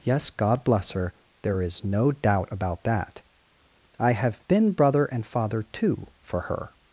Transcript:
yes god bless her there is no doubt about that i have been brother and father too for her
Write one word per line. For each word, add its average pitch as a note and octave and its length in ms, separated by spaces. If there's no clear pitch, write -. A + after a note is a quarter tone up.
yes C3 280
god A2 320
bless G#2+ 300
her F#2 200
there G2 180
is F2+ 220
no G#2 280
doubt G#2 420
about F#2 320
that - 380
i A#2 140
have A2+ 340
been G#3 240
brother C#3+ 360
and A#2 200
father A2 380
too - 460
for F2 220
her - 320